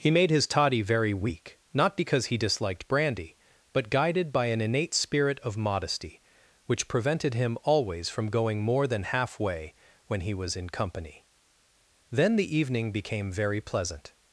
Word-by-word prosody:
He 155 Hz, -, +5 dB
made 175 Hz, +2 st, +6 dB
his 150 Hz, -3 st, +5 dB
toddy 140 Hz, -5 st, +4 dB
very 110 Hz, 0 st, +2 dB
weak, 105 Hz, +5 st, -6 dB, 0.2 s
not -, -, +4 dB
because 150 Hz, -8 st, +1 dB
he 120 Hz, -, -1 dB
disliked 95 Hz, -5 st, -1 dB
brandy, 135 Hz, -, 0 dB, 0.4 s
but 105 Hz, -, 0 dB
guided 165 Hz, +3 st, +2 dB
by 120 Hz, -, +2 dB
an 115 Hz, -1 st, 0 dB
innate 135 Hz, +10 st, 0 dB
spirit 140 Hz, -1 st, +2 dB
of 115 Hz, -3 st, -6 dB
modesty 100 Hz, -3 st, -3 dB, 0.5 s
which -, -, 0 dB
prevented 150 Hz, -2 st, 0 dB
him 120 Hz, 0 st, -1 dB
always 120 Hz, -, +2 dB
from 110 Hz, -3 st, -4 dB
going 110 Hz, -2 st, 0 dB
more 130 Hz, +6 st, +2 dB
than 115 Hz, -5 st, -2 dB
halfway 95 Hz, -, -3 dB, 0.3 s
when 105 Hz, -, -3 dB
he 105 Hz, +5 st, -4 dB
was 95 Hz, -2 st, -3 dB
in 90 Hz, -1 st, -8 dB
company. 90 Hz, -7 st, -7 dB, 0.9 s
Then 220 Hz, +4 st, +4 dB
the 175 Hz, -6 st, +1 dB
evening 120 Hz, -8 st, 0 dB
became 105 Hz, -2 st, -4 dB
very 105 Hz, +1 st, -1 dB
pleasant. 85 Hz, -7 st, -5 dB
115 Hz, 165 wpm, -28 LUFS, 100-140 Hz, 0.9 s, made